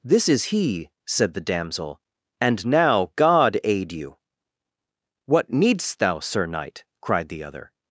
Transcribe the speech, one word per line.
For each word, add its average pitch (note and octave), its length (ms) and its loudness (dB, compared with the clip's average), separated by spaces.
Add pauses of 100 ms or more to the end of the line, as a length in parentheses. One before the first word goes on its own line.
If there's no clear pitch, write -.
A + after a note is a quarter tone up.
'This F#3+ 260 2
is C#3 160 2
he,' B2 440 -2 (160)
said G2 300 -2
the F2 120 -6
damsel, E2 540 -6 (380)
'and A#2 280 0
now B2+ 520 2
God D3+ 480 4
aid F#2+ 280 -2
you!' C#2+ 240 -10 (1080)
'What D3+ 260 0
needst F#3+ 480 2
thou, F2 220 0
sir F#2+ 240 -2
knight?' D#2+ 400 -8 (160)
cried F2 300 -2
the D#2 120 -10
other. C#2+ 300 -14 (180)